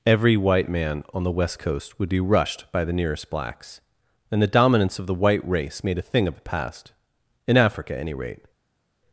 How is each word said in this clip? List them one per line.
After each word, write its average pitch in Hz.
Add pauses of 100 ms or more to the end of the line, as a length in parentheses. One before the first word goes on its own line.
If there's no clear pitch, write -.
Every 113
white 95
man 78 (100)
on 92
the 90
West 87
Coast -
would 95
be 92
rushed 92
by 87
the 85
nearest 85
blacks, - (500)
and 107
the 104
dominance 117
of 95
the 92
white 101
race 80
made 90
a -
thing 110
of 78
the -
past, - (560)
in 123
Africa 104
at 64
any 76
rate. 62 (680)